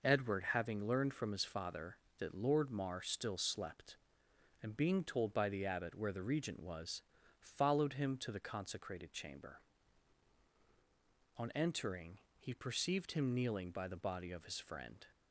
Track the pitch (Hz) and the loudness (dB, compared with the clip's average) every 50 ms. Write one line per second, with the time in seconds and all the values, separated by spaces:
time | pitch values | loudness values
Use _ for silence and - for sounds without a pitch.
0 | - 131 139 139 127 113 101 95 95 - - 120 113 120 110 104 101 107 123 131 | 6 6 6 6 4 2 0 2 2 2 2 2 2 2 0 0 2 2 4 4
1 | 139 139 - - 120 107 101 92 - - - 101 92 90 87 82 80 87 - _ | 4 2 0 0 -2 -2 0 -2 -2 -2 -2 -4 -4 -2 -4 -4 -6 -8 -10 _
2 | _ _ _ - - 80 85 92 107 131 147 156 151 135 117 101 95 92 90 92 | _ _ _ -4 -4 -4 -2 0 2 4 4 4 4 2 0 -2 -2 -2 -2 -4
3 | - - - - - 113 95 87 - - - - 92 78 - - - - - - | -2 -4 -4 -2 -2 -2 0 0 0 -2 0 -2 -4 -4 -6 -12 -18 -20 -20 -20
4 | _ _ _ _ _ _ _ _ - _ _ _ - 110 107 - 147 170 190 190 | _ _ _ _ _ _ _ _ -20 _ _ _ -8 -8 0 2 2 4 4 2
5 | 160 - - 127 113 104 - 117 104 101 101 98 98 98 92 87 87 82 82 90 | 0 2 2 2 2 4 4 2 2 4 2 0 0 0 0 0 -2 -4 -4 -2
6 | 107 104 92 92 92 113 143 156 135 107 - - 80 92 85 80 82 - - - | -2 0 0 0 0 0 0 0 0 -4 -6 -6 -6 -6 -6 -6 -4 -6 -6 -8
7 | _ _ _ - - - - _ - - - - 143 143 147 147 151 139 131 135 | _ _ _ -20 -20 -20 -20 _ -20 -18 2 4 6 6 8 6 4 2 2 0
8 | 143 135 135 127 - - 104 98 - - - 107 98 - - 95 - - 98 87 | 2 2 0 0 -4 -4 -4 -4 -4 -4 -4 -4 -4 -4 -6 -8 -6 -8 -8 -8
9 | 85 80 - - - 78 69 71 69 67 - - _ _ _ _ _ _ _ _ | -8 -8 -10 -8 -8 -8 -10 -10 -12 -14 -14 -16 _ _ _ _ _ _ _ _
10 | _ _ _ _ _ _ _ _ _ _ _ _ _ _ _ _ _ _ _ _ | _ _ _ _ _ _ _ _ _ _ _ _ _ _ _ _ _ _ _ _
11 | _ _ _ _ _ _ _ - 117 117 - 143 160 170 160 - - 107 92 90 | _ _ _ _ _ _ _ -6 -6 -2 2 2 2 2 2 2 0 0 -2 -2
12 | 82 82 92 - - _ _ _ - - 123 _ - 127 - - - - 185 196 | -6 -10 -12 -14 -18 _ _ _ -8 -8 -8 _ -6 -2 0 0 2 2 0 0
13 | 180 - - 160 139 127 123 123 123 120 107 98 92 90 87 98 92 92 92 87 | -2 -2 0 2 2 4 4 4 2 2 2 0 -2 -4 -4 -4 -4 -4 -4 -2
14 | - 98 90 90 90 87 90 85 - - - - - - 78 73 64 58 - 98 | -2 -2 -2 -2 -4 -6 -6 -8 -6 -6 -8 -8 -6 -6 -8 -8 -8 -10 -12 -16
15 | - - _ _ _ _ | -20 -20 _ _ _ _